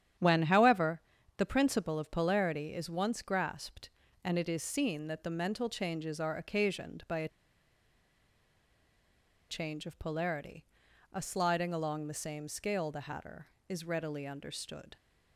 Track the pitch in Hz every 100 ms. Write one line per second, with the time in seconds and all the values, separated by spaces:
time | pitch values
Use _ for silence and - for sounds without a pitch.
0 | _ _ 175 165 160 190 247 202 160 165
1 | _ _ _ - 196 262 277 233 170 156
2 | 151 175 170 208 180 151 151 - 165 170
3 | 208 226 - 190 160 - - - - _
4 | _ _ 185 175 170 165 - - 277 151
5 | 156 156 175 165 180 214 233 - 180 165
6 | 156 156 160 156 - 208 208 175 - -
7 | - 165 156 _ _ _ _ _ _ _
8 | _ _ _ _ _ _ _ _ _ _
9 | _ _ _ _ _ - 156 151 160 -
10 | 165 156 175 151 - - _ _ _ -
11 | _ 190 - 196 175 170 175 165 156 151
12 | 151 151 160 151 151 - 208 202 156 147
13 | 143 143 - - 156 _ _ 180 165 165
14 | 160 147 139 139 - - - 143 - -
15 | _ _ _